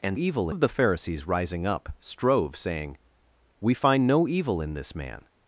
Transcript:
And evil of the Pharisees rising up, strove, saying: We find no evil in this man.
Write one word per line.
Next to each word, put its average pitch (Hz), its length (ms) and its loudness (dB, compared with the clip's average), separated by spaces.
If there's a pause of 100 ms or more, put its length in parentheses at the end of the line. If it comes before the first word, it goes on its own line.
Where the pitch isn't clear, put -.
And 98 160 0
evil 139 340 0
of 156 120 -4
the 139 80 4
Pharisees 85 580 0
rising 87 400 -2
up, 101 240 -4 (100)
strove, 107 560 0
saying: 78 400 -6 (640)
We 120 140 2
find 135 320 4
no 156 200 4
evil 147 340 0
in 76 140 -4
this 69 200 -8
man. 64 340 -10 (200)